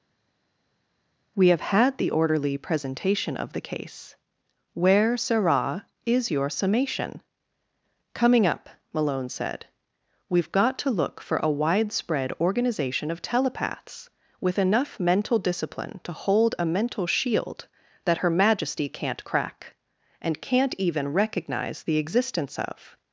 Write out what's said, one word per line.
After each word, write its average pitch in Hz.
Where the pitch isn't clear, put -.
We 185
have 175
had 247
the -
orderly 151
presentation 151
of 135
the 165
case; -
where, 202
Sirrah, 170
is 240
your 139
summation?" 202
"Coming 240
up," -
Malone 139
said. -
"We've 175
got 233
to 269
look 180
for -
a 156
widespread 151
organization 180
of 170
telepaths, -
with 185
enough 208
mental 196
discipline -
to 175
hold 220
a 170
mental 185
shield -
that 170
Her 180
Majesty 175
can't -
crack, -
and 165
can't 262
even 151
recognize 165
the 156
existence 156
of. -